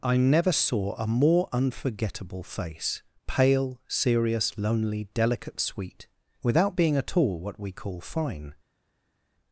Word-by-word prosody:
I 125 -1 +3
never 150 +8 +5
saw 105 - +2
a 110 - -4
more 150 +11 +4
unforgettable 110 -7 -3
face 85 -4 -5 0.2
pale, 130 -1 +2
serious, 115 -2 +1
lonely, 105 0 -1
delicate, 115 +1 -1
sweet, 95 -2 -5 0.4
without 175 +10 +2
being 165 -5 +3
at 135 - -2
all 120 - +2
what 105 +3 -8
we 100 -2 -6
call 90 -1 -8
fine. 80 - -5
115 Hz, 125 wpm, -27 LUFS, 100-135 Hz, 0.4 s, never